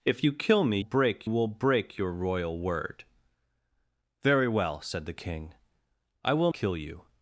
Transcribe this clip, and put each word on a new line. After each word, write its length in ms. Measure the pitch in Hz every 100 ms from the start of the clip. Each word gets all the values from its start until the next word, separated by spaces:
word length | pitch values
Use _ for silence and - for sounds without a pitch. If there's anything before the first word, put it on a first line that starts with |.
If 200 | - 123
you 100 | 151
kill 300 | 143 - 214
me 160 | 147 101
break 520 | 98 135 127 98 -
will 200 | 113 113
break 520 | 107 135 123 - -
your 120 | 92
royal 460 | 87 92 92 85 85
word." 460 | 90 82 - - - _ _ _ _ _ _ _ _ _ _ _
"Very 240 | 139 139 127
well," 340 | 110 85 76
said 240 | - 87
the 80 | 78
king, 400 | 82 - 80 80 - _ _ _ _ _ _
"I 100 | -
will 160 | 151 170
kill 240 | - 101 85
you. 280 | 76 - _ _